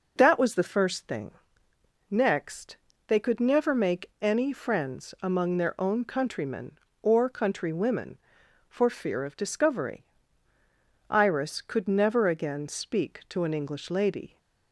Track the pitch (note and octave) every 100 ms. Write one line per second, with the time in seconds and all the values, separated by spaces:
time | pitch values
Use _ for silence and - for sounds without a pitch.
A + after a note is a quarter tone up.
0 | _ - C4+ E4 B3+ - F3 G#3 F#3 -
1 | - A#2+ G#2 - _ _ _ _ _ _
2 | _ G3+ B3+ D3 - - - - _ _
3 | - A3 A#3+ A3+ A#3+ D4 D4+ C4 F#3+ F3+
4 | - _ G#3 A3 C4+ B3+ - G3+ C3+ C3
5 | - - F#3 F3+ F3+ F3+ F3 - F#3+ A3+
6 | A#3+ C4 C4 - C#3 G#2+ B2 _ _ _
7 | G#3 A3+ B3+ - G3+ G3+ E3+ D#3+ A3+ F#3
8 | D#2 - _ _ _ _ _ - A#3+ -
9 | D3+ A2 C#3 - G3+ - D#4 A#3 C3 -
10 | _ _ _ _ _ _ _ _ _ _
11 | _ G#3+ G#3 D3+ D3+ - - A3+ F#3+ G3
12 | G#3 A#3 G3 D#3+ D3+ C#3+ D3+ - - A3
13 | C#3+ - _ F#3 E3 D#3 C#3+ C#3+ - F3+
14 | G3+ C#3 - _ _ _ _